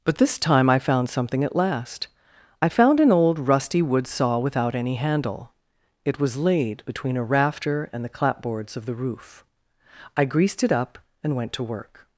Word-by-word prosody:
But 160 -2 0
this 265 +3 +3
time 135 -5 +5
I 130 +1 +5
found 130 -2 0
something 130 +1 -2
at 145 - -3
last; 180 -10 -2 0.6
I 165 - +5
found 255 - +5
an 295 - +7
old 165 -6 +3
rusty 140 +6 +3
wood 130 -4 0
saw 120 -3 0
without 125 -2 -1
any 125 +1 -2
handle; 150 +3 -3 0.5
it 140 0 -2
was 135 -3 0
laid 145 - 0
between 130 -2 -5
a 120 - -2
rafter 145 +3 0
and 120 0 -8
the - - -7
clapboards 115 -5 -4
of 115 - -9
the 125 - -4
roof. 125 -1 -9 0.7
I 145 - +4
greased 170 - +1
it 250 - +2
up 125 +1 -1 0.2
and 150 -2 -2
went 120 -2 -5
to 125 - -4
work. 115 -3 -11
135 Hz, 185 wpm, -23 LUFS, 125-155 Hz, 0.7 s, an